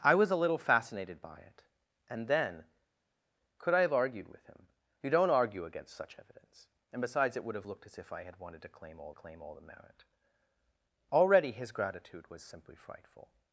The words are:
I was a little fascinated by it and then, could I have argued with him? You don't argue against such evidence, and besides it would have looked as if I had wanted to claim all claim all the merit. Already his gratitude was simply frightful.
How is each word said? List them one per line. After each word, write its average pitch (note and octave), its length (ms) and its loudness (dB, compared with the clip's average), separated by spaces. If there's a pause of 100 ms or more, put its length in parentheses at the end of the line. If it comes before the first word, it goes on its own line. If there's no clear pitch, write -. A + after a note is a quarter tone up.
I D3+ 120 8
was F#3+ 160 4
a F#3+ 40 4
little E3 220 2
fascinated G2 640 0
by D#2 160 -14
it - 260 -20 (480)
and A2+ 160 -6
then, A#2 380 0 (920)
could E3+ 160 0
I F3+ 80 4
have E3 100 2
argued B2+ 380 0
with - 160 -20
him? - 220 -20 (340)
You C#3 80 -4
don't F3 200 4
argue A2+ 360 2
against D2+ 280 -12
such - 240 -12
evidence, - 500 -20 (260)
and B2 80 -4
besides B2 340 0
it A2 80 -4
would A2 120 -6
have G2 120 -8
looked G2 200 -12
as - 120 -16
if F2+ 140 -14
I F2 100 -8
had F2+ 160 -16
wanted E2+ 240 -16
to - 60 -16
claim D#2+ 320 -18
all D2+ 120 -14
claim D#2+ 320 -18
all D2+ 120 -14
the D#2 60 -16
merit. - 460 -20 (1040)
Already F3 400 6
his A2+ 220 -10
gratitude F#2 560 -6
was E2+ 120 -14
simply D#2+ 340 -18
frightful. - 580 -20 (180)